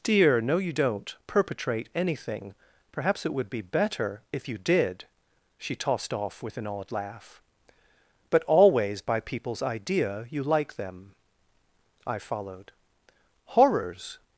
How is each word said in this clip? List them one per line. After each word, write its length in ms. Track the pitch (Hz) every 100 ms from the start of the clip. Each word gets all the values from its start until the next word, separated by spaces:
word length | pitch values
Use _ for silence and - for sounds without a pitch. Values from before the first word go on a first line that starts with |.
"Dear 380 | - 208 160 120
no 160 | 113 175
you 160 | 185
don't 440 | 151 135 104 - - -
perpetrate 600 | 202 190 - - 113 113
anything. 600 | 170 180 131 - 107 101 - _ _ _
Perhaps 340 | - 151 202
it 80 | 156
would 160 | 135 104
be 120 | 117
better 640 | 90 156 208 - 104 104 _
if 160 | 135 -
you 100 | 107
did!" 480 | 92 180 107 90 - _ _ _ _ _
she 180 | -
tossed 380 | - - 120 -
off 280 | 113 101 -
with 160 | 113 123
an 100 | 104
odd 240 | 101 98
laugh. 500 | 110 101 110 - - _ _ _ _ _ _ _ _ _
"But 140 | 165
always 560 | - 160 202 131 101 104
by 180 | - 113
people's 420 | - 123 123 110
idea 640 | 135 113 98 190 107 101 117
you 140 | 147
like 320 | 135 151 151
them." 380 | - 95 92 98 _ _ _ _ _ _ _ _ _ -
I 120 | 107
followed. 520 | - 110 98 92 98 _ _ _ _ _ _ _ _
"Horrors?" 720 | - 277 151 90 87 - - _